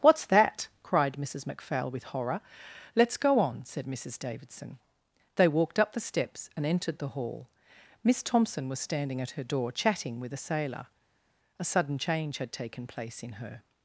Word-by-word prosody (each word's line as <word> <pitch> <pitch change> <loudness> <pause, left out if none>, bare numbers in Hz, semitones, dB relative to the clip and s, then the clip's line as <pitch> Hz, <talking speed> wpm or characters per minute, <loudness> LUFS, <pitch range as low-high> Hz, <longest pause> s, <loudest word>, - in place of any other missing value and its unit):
"What's 315 +2 +9
that?" 210 +3 +6
cried 140 -1 +2
Missus 140 -1 -6
Macphail 130 -3 -4
with 130 -2 -7
horror. 135 - -3 0.5
"Let's 235 +1 +6
go 280 -2 +5
on," 140 - +2
said 140 +1 -7
Missus 130 -3 -7
Davidson. - - -10 0.6
They 185 - +8
walked 160 +2 +2
up 215 0 +4
the - - -2
steps - - -3
and 150 - -1
entered 165 -1 0
the 140 -2 -4
hall. 125 -3 -7 0.5
Miss 255 +3 +4
Thompson 220 - +2
was 135 - -4
standing 140 -5 -2
at 130 -1 -4
her 140 - -6
door, 125 -1 -2
chatting 135 - 0
with 125 - -8
a 140 - -6
sailor. 145 -3 -4 0.7
A 180 - -5
sudden 155 -5 +2
change 155 -2 -1
had 130 -3 -6
taken 120 0 -8
place 120 -1 -9
in 120 -1 -10
her. 115 - -11
145 Hz, 180 wpm, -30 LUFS, 130-180 Hz, 0.7 s, What's